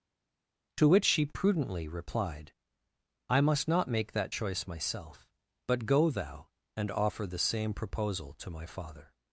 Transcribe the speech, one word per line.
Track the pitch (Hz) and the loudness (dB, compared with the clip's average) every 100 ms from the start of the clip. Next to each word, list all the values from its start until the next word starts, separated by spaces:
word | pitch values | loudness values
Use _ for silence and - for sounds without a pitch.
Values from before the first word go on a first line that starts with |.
| _ _ _ _ _ _ _ - | _ _ _ _ _ _ _ 2
To | 147 | 6
which | 190 | 6
she | - - | 4 2
prudently | 151 - 196 175 120 90 80 | 0 2 2 2 0 -4 -4
replied, | 85 - 123 92 76 76 _ _ _ _ _ _ _ - | -8 -4 -2 -2 -6 -14 _ _ _ _ _ _ _ 0
"I | 131 | 4
must | 143 147 - | 4 2 2
not | 170 143 | 0 2
make | 113 110 | -2 -2
that | 107 95 | -4 -4
choice | - 104 92 - | -4 -4 -4 -6
myself, | 85 - 107 78 - _ _ _ _ - | -6 -6 -6 -10 -18 _ _ _ _ -2
but | 127 113 | -2 4
go | 139 165 | 4 4
thou | 110 76 71 - _ _ - | 2 -4 -8 -16 _ _ -4
and | 104 | -2
offer | 101 104 - 98 | 2 0 0 -4
the | 87 | -2
same | - 113 107 | -2 0 -2
proposal | 101 107 - 107 87 73 | -2 -4 -2 -2 -2 -8
to | - - | -10 -10
my | 82 80 | -8 -8
father." | - 78 71 - _ _ | -8 -10 -12 -18 _ _